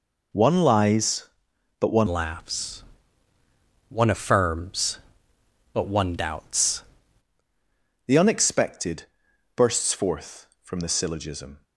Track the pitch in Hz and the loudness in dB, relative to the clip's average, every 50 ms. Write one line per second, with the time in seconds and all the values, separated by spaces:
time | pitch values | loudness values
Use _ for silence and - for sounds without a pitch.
0 | _ _ _ _ _ _ - 95 110 135 175 185 175 135 113 107 104 104 107 110 | _ _ _ _ _ _ 0 2 4 4 4 4 4 4 4 4 4 4 2 2
1 | 104 - - - - _ _ _ _ _ _ _ _ _ _ _ 110 - - 110 | 0 -2 -4 -6 -10 _ _ _ _ _ _ _ _ _ _ _ -2 2 2 2
2 | 107 87 87 85 82 80 82 - - - - - - - - - - - - _ | 2 2 0 -4 -4 -6 -8 -12 -12 -10 -10 -10 -8 -10 -14 -18 -20 -20 -20 _
3 | _ _ _ _ _ _ _ _ _ _ _ _ _ _ _ _ _ _ - 107 | _ _ _ _ _ _ _ _ _ _ _ _ _ _ _ _ _ _ 0 2
4 | 117 110 92 - - - 117 98 92 85 82 82 90 98 - - - - - - | 2 2 2 0 0 2 2 2 4 2 -2 -4 -8 -8 -6 -4 -4 -4 -6 -8
5 | - - _ _ _ _ _ _ _ _ _ _ _ _ _ 110 90 98 101 104 | -18 -20 _ _ _ _ _ _ _ _ _ _ _ _ _ -4 -4 0 0 0
6 | 95 90 87 82 87 80 78 - - _ - - - - - - - - _ _ | 0 0 -2 -4 -4 -6 -6 -10 -12 _ -4 -2 -2 -2 -2 -6 -12 -20 _ _
7 | _ _ _ _ _ _ _ _ _ _ _ _ _ _ _ _ _ _ _ _ | _ _ _ _ _ _ _ _ _ _ _ _ _ _ _ _ _ _ _ _
8 | _ - 131 151 185 220 220 214 - - - - 101 80 - - - 90 82 - | _ 2 4 4 4 4 2 2 -2 0 2 0 -2 -2 -4 -8 -6 -6 -6 -8
9 | - _ _ _ _ _ _ _ _ _ _ - 123 117 117 - - - - - | -12 _ _ _ _ _ _ _ _ _ _ 2 2 4 4 -2 -2 -4 -2 -2
10 | 101 92 80 71 - - - - - _ _ _ _ - - 90 85 82 - - | -2 -2 -2 -4 -8 -16 -20 -20 -20 _ _ _ _ -10 -8 -6 -6 -4 -4 -4
11 | 95 80 82 78 80 78 71 - 71 65 69 71 _ _ _ | -4 -4 -6 -6 -8 -10 -12 -12 -14 -16 -18 -20 _ _ _